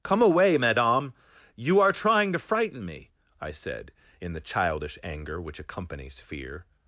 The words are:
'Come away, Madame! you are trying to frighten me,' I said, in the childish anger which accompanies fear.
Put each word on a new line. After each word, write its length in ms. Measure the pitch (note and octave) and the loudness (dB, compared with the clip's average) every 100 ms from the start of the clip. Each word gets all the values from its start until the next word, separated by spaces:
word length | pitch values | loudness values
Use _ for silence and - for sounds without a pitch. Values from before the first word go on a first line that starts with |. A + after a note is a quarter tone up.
'Come 180 | - G3+ | 0 4
away, 360 | A3+ E3+ F#3+ D3+ | 6 6 6 4
Madame! 560 | A#2+ A2+ A#2 B2+ C#3 - _ - - | 4 4 4 2 0 -14 _ -20 -20
you 240 | - B2 F#3+ | -8 2 4
are 120 | G3 | 4
trying 420 | F#3+ G#3+ A3 G3+ | 2 2 2 2
to 60 | E3+ | -2
frighten 460 | - A3 A3+ C3+ | -2 0 0 -4
me,' 260 | F2+ C#2+ - _ _ _ | -6 -12 -18 _ _ _
I 120 | D2+ | -10
said, 400 | D2 - A#1 - _ _ _ | -8 -8 -8 -12 _ _ _
in 120 | F2 | -8
the 80 | D#2+ | -8
childish 560 | - G#2+ F2 D#2 D2 - | -4 0 0 -2 -6 -8
anger 380 | F2 D2+ D2 D#2+ | -10 -10 -8 -8
which 180 | D#2+ - | -8 -12
accompanies 640 | D2 - F2+ D2 C2 - | -12 -12 -10 -12 -12 -16
fear. 460 | - D2+ C2 D#2+ - _ | -12 -12 -10 -14 -16 _